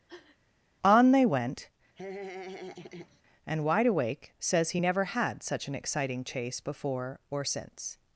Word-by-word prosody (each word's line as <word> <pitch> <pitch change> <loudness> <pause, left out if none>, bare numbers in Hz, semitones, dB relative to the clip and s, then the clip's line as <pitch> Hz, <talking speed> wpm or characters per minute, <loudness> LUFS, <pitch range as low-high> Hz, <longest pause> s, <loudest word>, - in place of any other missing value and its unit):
"On 230 +6 +9
they 265 -2 +7
went, 130 - -3 1.8
and 155 0 -3
Wide 205 +10 +3
Awake 160 - -1
says 165 -2 +1
he 180 - -2
never 180 +2 +1
had 235 +5 -3
such 140 -1 -5
an 140 - -6
exciting 130 -2 -4
chase 125 -1 -6
before 135 -2 -6
or 145 0 -4
since. - - -6
150 Hz, 125 wpm, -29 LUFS, 135-195 Hz, 1.8 s, On